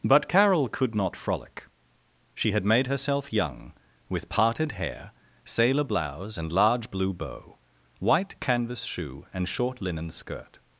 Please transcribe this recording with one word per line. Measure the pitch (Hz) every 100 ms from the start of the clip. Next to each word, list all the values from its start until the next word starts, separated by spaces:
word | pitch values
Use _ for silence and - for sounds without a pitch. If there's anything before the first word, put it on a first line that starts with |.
But | 107 143 -
Carol | 185 208 180 127
could | - 127
not | 104 92
frolic. | - - 85 - - - _ _ _ _ _ _
She | - 110
had | 101
made | 98 117 127
herself | 135 - 139 -
young, | 107 80 58 58 - _ _ _
with | 92 -
parted | - 113 113 156
hair, | 92 80 58 - _ _ _
sailor | - - 117 139
blouse | 135 95 76 73 104 95
and | 80
large | 87 107 123 107
blue | 95 95
bow, | 87 73 57 - - _ _ _ _
white | 98 151 196 -
canvas | - 120 120 123
shoe | - - 76 67 -
and | 95 90
short | - 123 -
linen | 92 82 82
skirt. | - - 73 - - _